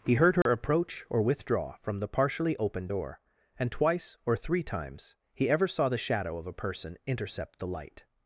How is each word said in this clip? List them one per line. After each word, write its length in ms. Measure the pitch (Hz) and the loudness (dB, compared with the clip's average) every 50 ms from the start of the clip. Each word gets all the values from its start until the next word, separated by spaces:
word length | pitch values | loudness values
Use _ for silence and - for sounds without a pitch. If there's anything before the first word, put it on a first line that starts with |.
| _ | _
He 100 | - 123 | 4 4
heard 200 | 120 160 180 175 | 6 6 6 6
her 160 | 180 - 120 | 4 4 4
approach 540 | 120 113 - - 147 170 170 - - - - _ | 2 2 2 2 2 2 2 -2 -6 -14 -8 _
or 120 | - 113 | 0 2
withdraw 560 | 104 117 143 - - - 120 95 76 67 - - | 4 2 0 0 0 0 0 0 0 -4 -10 -8
from 180 | - 110 98 98 | -6 -6 -4 -4
the 80 | 104 | -4
partially 500 | 98 - - 135 139 - - 165 165 147 | -2 2 2 2 2 0 -2 -2 -2 0
open 320 | - 110 101 - 95 92 | 0 0 -2 0 -4 -4
door; 360 | 90 101 95 80 65 - - _ _ _ _ _ _ _ - | -2 -2 -2 -2 -4 -8 -14 _ _ _ _ _ _ _ -2
and 120 | 127 120 | -2 -2
twice 460 | - - 151 160 170 180 - - - _ _ | 2 2 2 2 2 0 -6 -10 -14 _ _
or 120 | 120 117 | 0 0
three 260 | - - - 165 180 160 | 0 0 -2 -2 -2 0
times 520 | - 98 87 73 67 67 - - - - _ _ _ _ | -2 -4 -4 -6 -8 -10 -14 -16 -18 -20 _ _ _ _
he 160 | - 135 117 | 0 2 2
ever 180 | 139 160 190 | 4 4 2
saw 220 | 180 - - 147 131 | 0 2 2 2 2
the 80 | 127 | 2
shadow 400 | 113 - - 120 104 92 85 82 | -2 0 0 0 0 0 -4 -6
of 100 | 85 82 | -6 -8
a 60 | 90 85 | -8 -8
person 440 | - - 98 92 - - 82 87 - _ | -6 -6 -6 -6 -6 -8 -10 -10 -10 _
intercept 520 | - 131 117 107 - - - 82 _ _ _ | -4 -2 -2 -2 -6 -4 -6 -8 _ _ _
the 80 | 95 | -6
light. 380 | 92 92 82 73 - _ - - _ _ _ _ | -6 -6 -6 -8 -12 _ -20 -20 _ _ _ _